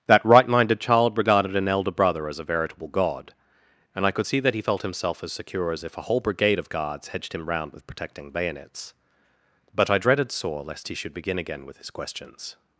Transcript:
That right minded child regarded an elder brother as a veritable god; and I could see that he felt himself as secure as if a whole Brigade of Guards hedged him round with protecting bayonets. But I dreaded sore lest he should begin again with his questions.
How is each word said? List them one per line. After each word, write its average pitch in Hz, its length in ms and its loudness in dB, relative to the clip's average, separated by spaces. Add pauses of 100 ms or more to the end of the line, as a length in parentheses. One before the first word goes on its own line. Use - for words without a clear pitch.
That 107 180 8
right 120 220 10
minded 117 320 2
child 117 380 2
regarded 101 380 4
an 98 120 0
elder 98 240 0
brother 82 360 2
as 73 120 -8
a 82 40 -10
veritable 80 440 -4
god; 76 460 -2 (640)
and 98 100 0
I 98 60 4
could 107 140 -2
see 135 160 -2
that 127 160 0
he 107 60 -4
felt 104 240 -2
himself 90 420 -4
as 82 80 -10
secure 87 400 -6
as 82 140 -8
if - 120 -10
a 85 40 -10
whole 120 180 -2
Brigade 104 400 2
of - 80 -10
Guards 76 420 -6
hedged - 240 -10
him 80 140 -8
round 80 240 -4
with - 160 -20
protecting 73 420 -12
bayonets. 76 640 -8 (800)
But 104 160 2
I 101 80 2
dreaded 127 340 2
sore 73 320 -6
lest 76 260 -12
he 85 60 -10
should - 180 -12
begin 90 240 -4
again 76 280 -8
with 69 120 -18
his - 120 -18
questions. - 680 -14 (220)